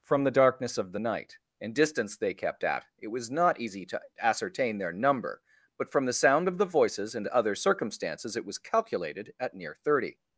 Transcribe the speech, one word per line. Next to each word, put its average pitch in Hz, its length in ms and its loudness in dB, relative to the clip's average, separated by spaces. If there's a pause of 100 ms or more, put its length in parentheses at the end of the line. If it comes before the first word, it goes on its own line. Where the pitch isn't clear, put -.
From 143 220 0
the 139 80 4
darkness 127 460 4
of 95 140 -4
the 101 80 -6
night, 104 420 -4 (220)
and 113 140 -8
distance 131 420 0
they 98 160 -2
kept - 320 -4
at, 71 220 -2 (120)
it 107 100 -12
was 117 220 -8
not 165 300 2
easy 98 260 -8
to - 140 -6 (180)
ascertain 110 600 0
their 87 140 -4
number, 110 500 0 (340)
but - 140 -6
from 139 140 2
the 123 80 0
sound 156 360 4
of 180 100 -4
the 208 60 2
voices 117 500 2
and 104 140 -6
other 107 260 2
circumstances, 110 840 -2
it - 80 -4
was 98 140 -10
calculated 101 800 -4
at 127 160 -6
near 80 200 -12
thirty. 131 440 0 (200)